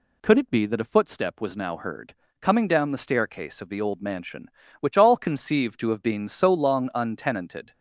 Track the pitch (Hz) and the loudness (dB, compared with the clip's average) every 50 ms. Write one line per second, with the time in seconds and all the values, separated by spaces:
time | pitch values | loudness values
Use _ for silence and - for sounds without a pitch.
0 | _ _ _ _ - - 220 269 262 _ - 113 104 104 113 110 110 _ _ 214 | _ _ _ _ 4 4 4 4 4 _ 0 0 0 0 -2 -4 -4 _ _ 0
1 | 208 - - - 104 87 _ - 113 95 92 104 95 90 85 76 - 92 73 53 | 0 0 -6 -6 -6 -6 _ -6 -8 -8 -6 -6 -6 -6 -6 -6 -8 -8 -8 -10
2 | - - - _ _ _ _ _ - 190 208 233 226 180 170 151 147 147 139 127 | -14 -20 -20 _ _ _ _ _ 0 2 2 2 2 2 2 0 0 0 -4 -6
3 | - - 135 120 110 - - - 85 73 - - 104 85 101 101 104 104 101 87 | -4 -2 0 0 0 -2 -6 -12 -12 -12 -12 -14 -12 -10 -6 -4 -4 -4 -4 -4
4 | 101 101 95 90 87 - - 67 - - _ _ _ - - _ - 143 - 196 | -6 -8 -8 -8 -10 -12 -14 -16 -18 -20 _ _ _ -20 -12 _ -4 0 6 6
5 | 208 233 247 - - - 147 135 - - 151 143 127 110 - - 117 113 110 104 | 8 8 6 4 0 -4 -4 -4 -2 -2 0 0 0 -2 -4 -4 -2 -2 -2 0
6 | - 117 107 104 104 101 - - - 185 185 165 143 139 135 131 127 127 - 120 | 0 -2 -2 -2 -6 -6 -2 2 4 4 4 4 2 2 2 2 -2 -2 -4 -4
7 | 120 113 110 - - 147 117 98 87 85 - 82 - - _ _ | -4 -4 -6 -4 -4 -4 -4 -4 -8 -10 -12 -14 -14 -16 _ _